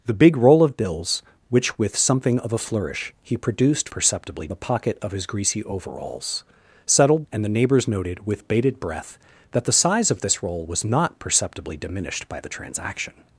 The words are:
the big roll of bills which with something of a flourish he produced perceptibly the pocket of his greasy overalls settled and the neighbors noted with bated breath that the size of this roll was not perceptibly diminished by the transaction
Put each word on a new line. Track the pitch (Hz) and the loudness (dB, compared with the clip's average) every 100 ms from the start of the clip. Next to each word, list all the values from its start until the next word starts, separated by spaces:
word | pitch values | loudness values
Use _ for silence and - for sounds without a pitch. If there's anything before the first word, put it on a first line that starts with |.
| - | -4
the | |
big | 104 160 | 6 6
roll | 143 123 160 | 8 8 8
of | 160 - | 6 2
bills | 98 80 87 - _ _ _ | -4 -4 -4 -6 _ _ _
which | 123 - - | 0 0 -2
with | 104 - | -2 0
something | - 131 127 120 | 2 2 2 0
of | 110 | 0
a | 113 | -4
flourish | - 110 80 - - _ | -2 -4 -4 -6 -10 _
he | - 120 | -6 -4
produced | - 104 131 151 - | -4 2 2 2 -4
perceptibly | 95 - 92 - 82 82 | -2 -2 -2 -8 -10 -10
the | |
pocket | 92 - 127 120 - | -10 -4 -2 -2 -4
of | 104 | -6
his | 98 92 | -6 -6
greasy | 104 101 107 | -4 -2 -4
overalls | - 98 - 65 65 64 - - _ _ _ _ | -6 -8 -8 -10 -10 -10 -8 -10 _ _ _ _
settled | - - 139 156 151 | 0 4 6 4 0
and | 110 | -4
the | 107 | 0
neighbors | 110 127 139 120 | 2 4 4 2
noted | 101 87 90 | -2 -4 -6
with | 101 104 _ | -4 -4 _
bated | 110 131 - | 2 2 0
breath | 90 78 - - _ - _ | -8 -8 -10 -20 _ -20 _
that | - | -2
the | - | 2
size | - 170 214 208 | 2 2 2 0
of | - | 0
this | 98 - | -2 -2
roll | 95 87 | -4 -6
was | 82 87 | -6 -4
not | 107 127 170 _ | 0 0 0 _
perceptibly | - - 90 - 80 76 | -2 -2 -2 -8 -10 -10
diminished | 92 95 82 - - | -8 -6 -6 -8 -10
by | - | -12
the | - | -10
transaction | - - - - - - - _ | -14 -10 -10 -8 -10 -12 -14 _